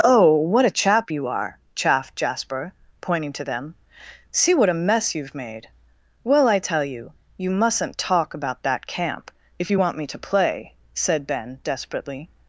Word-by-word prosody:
"Oh, 235 -10 +8
what 180 +12 +4
a 230 - +4
chap 210 +1 +3
you 145 -5 -4
are!" 125 - -4 0.2
chaffed - - +1
Jasper, 135 +7 -4 0.3
pointing 160 -5 -2
to 145 - -7
them. 140 +4 -6 0.6
"See 360 - +5
what 220 - +5
a - - +4
mess 215 +7 +1
you've 145 -3 -8
made!" 115 -5 -10 0.6
"Well, 280 +2 +5
I 205 -4 +4
tell 160 -5 0
you, 125 -4 -10 0.3
you 185 0 -3
mustn't 230 +4 +1
talk 170 -5 +1
about 130 -3 -6
that 130 -2 -2
camp, 175 -2 -5 0.3
if 175 +3 -2
you 195 - +3
want 180 -4 +1
me 155 - -5
to - - -10
play," 195 -2 -1 0.2
said 150 - 0
Ben, 130 -2 -6
desperately. 140 +3 -6
165 Hz, 175 wpm, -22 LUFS, 140-200 Hz, 0.6 s, Oh